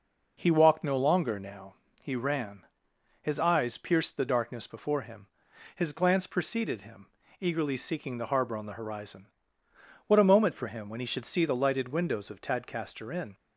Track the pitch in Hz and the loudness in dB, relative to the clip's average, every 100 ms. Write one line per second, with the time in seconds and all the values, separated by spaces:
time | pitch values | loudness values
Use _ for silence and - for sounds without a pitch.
0 | _ _ _ _ 175 156 156 - 147 135 | _ _ _ _ 2 8 6 6 -2 0
1 | 135 180 127 104 98 101 95 _ _ _ | 2 2 0 -4 -8 -12 -18 _ _ _
2 | - 127 131 143 104 101 _ _ _ _ | -6 -4 -2 -4 -6 -12 _ _ _ _
3 | _ _ - 147 165 170 120 - - 165 | _ _ -4 0 2 2 0 -4 0 2
4 | 156 - 127 123 113 120 - 110 - 147 | 2 -2 0 0 0 -8 -10 -8 -4 -4
5 | 123 107 104 _ _ - - - 165 147 | -4 -16 -18 _ _ -20 -20 -4 -4 2
6 | 180 185 - - - 226 196 110 113 101 | 2 2 0 -2 -2 -2 -2 -4 -8 -20
7 | 98 _ _ _ 180 165 147 131 - 160 | -20 _ _ _ -2 0 -2 -2 -2 -4
8 | 135 120 113 135 120 110 107 101 107 107 | -6 -6 0 0 0 -4 -6 -8 -8 -6
9 | 107 98 98 _ _ _ _ _ - - | -8 -12 -18 _ _ _ _ _ -20 -20
10 | _ 208 196 202 214 - 110 113 104 113 | _ 6 8 6 6 -2 -8 -6 -8 -8
11 | 123 127 117 185 160 127 135 135 123 151 | -6 -4 -2 0 2 2 2 0 -2 -2
12 | 175 110 101 101 - 123 117 117 107 - | -2 -2 -4 -10 -4 -4 -4 -8 -8 -10
13 | 110 170 120 95 _ | -8 -8 -8 -14 _